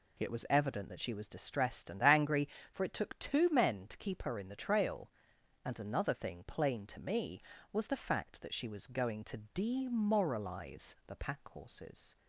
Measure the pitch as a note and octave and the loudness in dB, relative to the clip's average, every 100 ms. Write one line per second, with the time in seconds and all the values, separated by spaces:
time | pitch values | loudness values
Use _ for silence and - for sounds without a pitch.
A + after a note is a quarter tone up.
0 | _ - A2 A#2 - C#3+ D3 A2 G2 F2+ | _ -6 -4 -2 4 4 4 -4 -6 -6
1 | - G#2 G#2+ - - C#3+ B2+ - - G2 | -4 -4 -6 -4 -2 2 2 2 -2 6
2 | C3 D3+ D3 D3 C#3+ - - - F#3+ - | 8 8 6 2 0 -6 -16 -4 -4 -2
3 | - - - C#4+ F4 D4 D#3+ G2+ F#2+ - | -4 -2 0 4 6 6 4 2 -8 -6
4 | G3+ F#3 D3 A2+ F#2 G#2 - G#3+ C#3 D2+ | -4 -4 -2 -4 -4 -8 0 2 2 -2
5 | - _ _ _ _ _ B2+ A#2+ G#2 B2+ | -10 _ _ _ _ _ -6 -4 0 0
6 | G3+ B2 F#2+ F2 - - D3 A#2 G2+ - | 0 0 -4 -6 -8 0 0 0 -6 -8
7 | - A3+ B2+ F#2 - - - G#3 - C4+ | -2 -2 -2 -8 -14 -20 -4 -4 -2 -4
8 | - B2+ - - - - A2+ G#2 - B2+ | 0 -2 -2 -10 -8 -6 -6 -6 -4 0
9 | B2 G#2+ G#2 A2+ G#2+ - A3 C4 B3+ A#3+ | -2 -2 -6 -8 -6 -2 0 0 0 2
10 | G#3 G#3+ F3 A2+ F#2+ F#2 D2+ C2+ - - | 4 4 4 0 -2 -6 -8 -2 -2 -4
11 | - F#2 - C#3+ - - - - - - | -10 -6 -4 -6 -10 -14 -8 -6 -6 -4
12 | - - | -6 -4